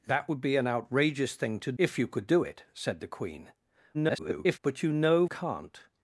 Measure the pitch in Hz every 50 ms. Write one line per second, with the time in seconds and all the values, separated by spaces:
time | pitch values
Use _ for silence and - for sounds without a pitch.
0 | _ - 131 147 - - 156 131 135 139 135 139 123 123 120 120 - - 123 139
1 | 147 160 143 139 135 120 - - 139 113 110 101 - 143 127 123 185 - - -
2 | 120 113 - 117 101 - 165 175 151 143 - - - _ _ - - - 95 80
3 | - - - - 110 90 78 76 78 - _ _ _ _ _ _ _ _ _ 151
4 | 151 156 - - - - - 73 - 185 - - - 143 131 - - 160 151 151
5 | 156 156 165 170 180 175 - - 180 160 107 73 76 - - - - _ _ _